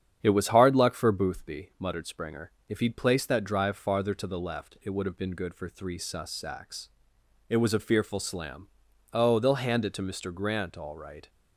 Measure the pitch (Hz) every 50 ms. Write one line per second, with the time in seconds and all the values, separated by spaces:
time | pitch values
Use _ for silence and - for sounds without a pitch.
0 | _ _ _ _ - 113 98 101 98 - 110 113 123 139 135 131 123 123 - -
1 | - 113 104 92 98 92 90 - - - 76 71 - _ _ _ 92 90 82 85
2 | 80 - - - 85 78 73 73 - - _ _ _ _ 107 - 117 117 117 -
3 | - 127 127 135 - - 135 113 101 98 104 98 98 101 101 - - 104 98 98
4 | 98 104 98 - - 90 95 87 87 87 78 76 - _ - - _ 104 95 98
5 | 95 95 90 _ 98 95 90 85 92 87 - _ 92 85 _ - 98 92 87 90
6 | - - - 85 - - - - - 78 69 - - _ - - - _ _ _
7 | _ _ _ _ _ _ _ _ _ _ 117 117 117 107 110 104 - - 113 107
8 | 104 - 104 98 - - - 90 80 73 64 78 95 _ _ _ _ _ _ _
9 | _ _ - 117 117 120 117 110 113 131 139 131 127 123 117 120 107 98 - -
10 | 98 95 92 - - 95 85 90 98 104 110 107 98 85 - 90 78 73 76 80
11 | 76 73 73 76 - _ _ _ _ _ _